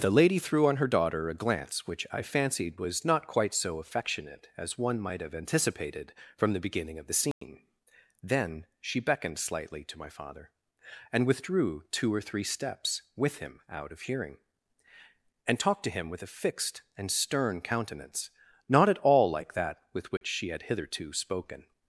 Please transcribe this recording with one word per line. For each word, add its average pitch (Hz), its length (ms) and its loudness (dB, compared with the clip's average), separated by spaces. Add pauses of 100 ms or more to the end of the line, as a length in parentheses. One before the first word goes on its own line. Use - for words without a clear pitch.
The 95 80 4
lady 170 300 8
threw 151 260 4
on 139 120 6
her 135 100 2
daughter 82 420 2
a 82 60 -4
glance 87 500 -2
which - 260 -6
I - 120 -2
fancied 131 560 -2
was 90 260 -4
not 160 220 2
quite 107 260 2
so 85 240 0
affectionate 78 800 -6
as 87 180 -6
one 120 240 0
might 90 220 -4
have 80 140 -8
anticipated 80 800 -2 (220)
from 104 180 2
the 95 60 0
beginning 82 380 -4
of 78 80 -14
the 87 80 -4
scene; - 460 -2 (640)
then 92 420 -2 (140)
she - 200 -4
beckoned 107 380 -2
slightly 78 460 -6
to - 160 -14
my 76 100 -12
father, 73 400 -14 (600)
and 123 160 4
withdrew 131 640 0
two 117 200 0
or 104 80 0
three 101 240 -4
steps - 600 -4 (120)
with 139 220 0
him - 320 -12
out 73 240 -8
of 80 80 -16
hearing; 113 380 -6 (1080)
and 120 140 2
talked - 240 0
to 110 60 -2
him 82 180 -4
with 90 140 -8
a 95 100 -12
fixed - 480 -4 (160)
and 98 160 -4
stern 120 480 0
countenance, 92 680 -4 (400)
not 151 180 10
at 196 120 2
all 135 300 8
like 76 220 -4
that 82 280 -2 (120)
with - 200 -4
which - 160 -4
she - 200 -4
had 80 140 -6
hitherto 82 500 -4
spoken. - 540 -6 (220)